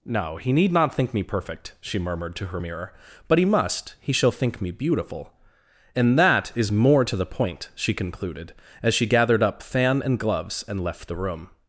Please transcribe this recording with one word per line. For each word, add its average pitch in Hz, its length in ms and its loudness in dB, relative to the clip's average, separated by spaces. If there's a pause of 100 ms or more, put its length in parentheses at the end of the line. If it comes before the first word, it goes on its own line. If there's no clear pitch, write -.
"No, 85 340 -4
he 123 140 -2
need 170 200 4
not 165 240 2
think 131 180 0
me 104 100 0
perfect," - 560 -6
she - 200 -4
murmured 87 380 -4
to 98 100 -6
her 90 120 -6
mirror, 85 360 -8 (340)
"but - 120 4
he 185 60 4
must 180 560 0
he 139 120 -4
shall 127 180 4
think - 300 -2
me 90 100 -2
beautiful. 101 640 -4 (600)
And 123 240 4
that 156 360 2
is 107 180 0
more 123 340 6
to 117 100 -4
the 92 100 -2
point," - 520 -6
she - 180 -2
concluded, 85 580 -8 (300)
as 117 100 2
she 120 140 0
gathered 117 360 4
up 101 200 0
fan 131 400 0
and 131 160 0
gloves 92 480 -4
and 98 140 -6
left 87 260 -6
the 85 80 -6
room. 87 360 -6 (180)